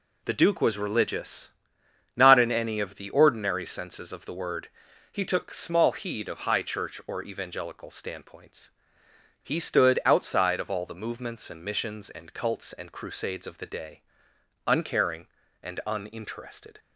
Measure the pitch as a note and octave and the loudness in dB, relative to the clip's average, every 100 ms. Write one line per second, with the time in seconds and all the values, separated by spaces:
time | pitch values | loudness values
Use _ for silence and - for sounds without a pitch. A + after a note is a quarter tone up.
0 | _ _ - G#2+ F3+ G3+ B2 G#2 G2+ A2+ | _ _ -4 4 4 6 2 2 0 2
1 | G#2 F#2 - - - _ _ _ _ _ | 2 0 -6 -12 -14 _ _ _ _ _
2 | _ - C3+ C3 A#2 A#2 A2+ G#2+ G2 - | _ 6 8 8 6 0 0 -2 -4 -6
3 | G2 C#3 D3+ A#2 G#2 F#2 F2 - F2+ - | 0 6 6 6 -2 -2 -4 -6 -8 -8
4 | F2 F2+ - F2+ F2+ E2+ - _ _ - | -8 -8 -8 -6 -6 -6 -10 _ _ -20
5 | _ - F#3+ F#3 - - - E3+ D3+ - | _ -6 -2 -2 -4 -12 0 4 4 2
6 | F#3+ A#2 F#2+ E2 A#2+ G#2+ - - F2 - | -8 -6 -6 -6 0 0 0 -4 -4 -8
7 | - F#2+ F#2 G2 F#2 F#2 E2+ - D#2 - | -8 -6 -6 -8 -6 -4 -6 -8 -12 -8
8 | F#2 D#2+ - F2 F2 - - _ _ _ | -8 -10 -14 -20 -20 -20 -20 _ _ _
9 | _ _ _ _ - D#3+ - C#3+ B2+ B2+ | _ _ _ _ -6 -4 2 6 6 4
10 | B2+ D#3 - A2 F#2 F2+ F2+ F#2+ F2 F2 | 4 2 4 2 2 2 -2 -2 -4 -6
11 | A2 A#2+ B2 A#2 - E2 F2+ G#2 A2+ G#2+ | -6 -4 -6 -8 -10 -8 -4 -4 -4 -8
12 | G#2 - E2+ - A#2 A2 - - F2+ - | -10 -12 -14 -2 -2 -2 -6 -10 -12 -8
13 | G2 - G#2 F#2 F#2 E2 F2 F2 D#2+ D#2 | -8 -4 -4 -4 -8 -10 -8 -8 -8 -14
14 | _ _ _ _ _ _ - B2+ - A#2 | _ _ _ _ _ _ 0 0 2 2
15 | F#2 E2 F2 _ _ _ - F2+ G#2+ G#2+ | 2 -2 -14 _ _ _ -8 -6 -4 -4
16 | G2+ A2+ G#2+ - - - - - _ | -6 -10 -10 -10 -12 -14 -16 -20 _